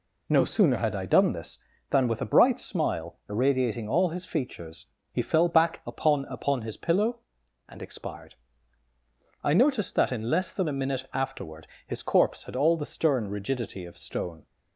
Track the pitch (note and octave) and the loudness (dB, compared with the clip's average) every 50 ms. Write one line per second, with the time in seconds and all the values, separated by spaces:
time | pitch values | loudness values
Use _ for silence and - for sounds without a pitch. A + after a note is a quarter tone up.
0 | _ _ _ _ _ _ D3+ C#3 B2+ - - - G3 D3 B2 G2+ A#2 A2 F#2+ G2 | _ _ _ _ _ _ 2 2 2 2 2 4 4 4 4 2 0 -2 -2 -2
1 | F#2+ F#2+ C#3+ F#3 G3+ E3+ G2 E2 D#2+ - - - _ _ _ _ _ _ - C3+ | 0 4 4 4 4 4 -2 -4 -6 -8 -14 -16 _ _ _ _ _ _ 0 2
2 | B2+ A#2+ A2+ - C3 A2 C3+ D#3 A#3 C#4 B3 - - - - E3+ D3+ B2 G2 E2 | 2 2 0 -2 -2 2 6 6 6 6 2 -4 -6 -6 -2 -2 0 0 -2 -2
3 | D#2+ E2+ - _ _ - G#2 G#2+ B2+ C#3 C3+ B2+ B2+ A#2+ G#2 A#2 G#2+ G#2 A#2+ C#3 | -6 -10 -14 _ _ -6 -2 0 2 2 2 2 0 0 -2 -4 -4 -2 0 0
4 | F#3 D#3+ E3 F3+ - - - D#3+ B2+ - - - E2+ D#2+ E2 - - _ _ _ | 0 0 -2 -6 -8 -4 -4 -4 -4 -4 -8 -10 -10 -10 -10 -12 -14 _ _ _
5 | _ _ _ B2 A#2 - - D#3 F3 E3 - D#3+ E3 E3+ - - _ A#2+ - - | _ _ _ -4 -2 0 2 2 2 4 4 4 4 4 -4 -10 _ -12 -12 0
6 | - D#3 D3 C#3 C3+ - B2+ B2 - - C#3 B2+ A2 A2+ G#2 - - - E3+ F#3+ | 0 2 2 2 -2 -6 -10 -4 -2 -2 0 0 -2 -6 -8 -6 -2 0 2 2
7 | G#3 A#3 B3 _ _ _ _ _ _ _ _ _ _ - - - G2 - - - | 2 0 -2 _ _ _ _ _ _ _ _ _ _ -16 -10 -10 -8 -8 -8 -8
8 | - F#2+ D#2+ D#2+ D#2+ E2 - _ _ _ _ _ _ _ _ _ _ _ _ _ | -6 -8 -8 -8 -14 -16 -20 _ _ _ _ _ _ _ _ _ _ _ _ _
9 | _ _ _ _ _ _ _ _ - C#3+ D3+ F#3 C4 D4+ - - - - - - | _ _ _ _ _ _ _ _ 0 2 4 6 4 4 2 0 -6 -2 2 0
10 | C3+ A2+ B2+ A2+ A2 A#2 C#3+ F3+ F#3+ - - - F3+ D#3 C#3 C3+ C3+ C3+ C#3 B2+ | 2 2 0 -4 0 0 0 0 0 -2 -2 -2 0 0 0 0 0 0 -2 -4
11 | - - - C3+ C3+ - - - F#2+ D#2+ D#2 D#2+ - - - - _ _ B2 - | -4 -6 -4 -4 -4 -4 -4 -10 -8 -8 -8 -12 -14 -18 -20 -20 _ _ -6 -4
12 | - - - F#3 C#3 - - - - - G2 B2+ C#3+ E3 E3+ D#3 D3 - - - | -4 2 4 4 4 4 0 -8 -10 -6 -4 0 2 2 2 2 -2 -8 -4 0
13 | - D#3 C#3 B2 A2 G2 G2+ G#2 G2 - C3+ B2 A2+ - - G2+ F2+ F2 E2+ - | 2 2 2 2 0 -2 -4 -4 -2 -2 -2 -2 -2 -6 -6 -8 -8 -8 -8 -10
14 | - - - A#2 F#2+ F2 E2 D#2+ - _ _ _ _ _ _ | -12 -6 -4 -2 -2 -2 -6 -10 -18 _ _ _ _ _ _